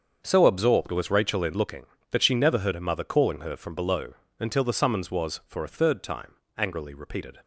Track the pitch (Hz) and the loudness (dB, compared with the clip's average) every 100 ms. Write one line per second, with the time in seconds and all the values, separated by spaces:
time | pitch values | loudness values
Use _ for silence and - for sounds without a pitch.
0 | _ _ - 190 147 92 113 104 - 87 | _ _ 2 6 6 6 4 2 2 -4
1 | - 101 110 101 85 90 104 69 - _ | 2 2 2 0 -2 -2 -4 -6 -16 _
2 | _ 120 - 123 143 123 98 85 87 82 | _ 0 2 4 2 2 -2 -2 -4 -4
3 | 82 147 120 76 78 73 - 82 90 87 | 0 2 2 -2 -8 -8 -8 -4 -2 -2
4 | 64 - _ _ 113 139 123 113 135 104 | -4 -14 _ _ -2 0 0 0 0 0
5 | 87 90 80 - _ 87 76 - 160 120 | -2 -4 -4 -8 _ -8 -8 0 0 0
6 | - 65 - _ _ - 101 85 73 69 | -6 -10 -10 _ _ -6 -4 -4 -10 -14
7 | 71 101 65 - | -10 -8 -10 -16